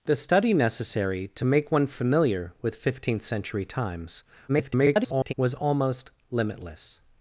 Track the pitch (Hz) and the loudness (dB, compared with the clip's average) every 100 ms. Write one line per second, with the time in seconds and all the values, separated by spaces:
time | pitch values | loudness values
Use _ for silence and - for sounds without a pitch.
0 | - 147 - 180 226 185 117 - 113 110 | 0 -2 4 4 4 4 4 2 -2 0
1 | 98 92 95 - 127 143 143 151 139 - | 0 -2 -6 -2 2 2 4 2 2 0
2 | 123 147 147 95 87 - 117 - 135 131 | 2 4 2 0 -4 -6 -6 -2 -4 -2
3 | - 110 - 107 95 104 92 - 110 85 | -4 -4 -2 -4 -4 -6 -4 -4 -4 -6
4 | 82 - _ - - 143 135 123 147 147 | -10 -14 _ -20 0 0 2 4 4 4
5 | 247 135 - 131 127 120 147 143 131 127 | 0 -2 -2 0 -2 0 -2 0 0 -4
6 | - _ _ 120 107 101 87 76 - - | -10 _ _ -2 -2 -4 -12 -14 -16 -20
7 | _ _ | _ _